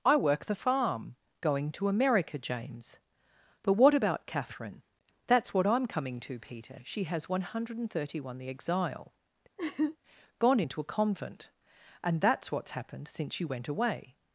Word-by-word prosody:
I - - +9
work 150 - +3
the 210 - -1
farm! 240 - 0 0.3
Going 150 -2 +1
to 200 - -1
America, 200 - +3
James! 120 -1 -7 0.7
But 195 - +5
what 270 +8 +9
about 285 - +1
Catherine?"" - - -6 0.4
That's 245 -2 +4
what 190 0 +3
I'm 245 +4 +4
coming 130 - -4
to, 125 +1 -8
Peter. 120 +3 -13
She 195 +10 -3
has 165 -2 -4
one 185 0 0
hundred 230 +3 -5
thirty 150 -1 -4
one 130 -1 -9
THE 130 - -10
EXILE. 170 +8 -3 1.3
gone 240 0 +6
into 155 -5 -2
a 150 - -4
convent. 215 -2 -2 0.5
And 170 -2 +1
that's - - +3
what's - - -4
happened 145 - -9
since 155 -2 -4
you 175 - -2
went 125 -4 -6
away. 145 - -2
170 Hz, 160 wpm, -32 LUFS, 135-220 Hz, 1.3 s, I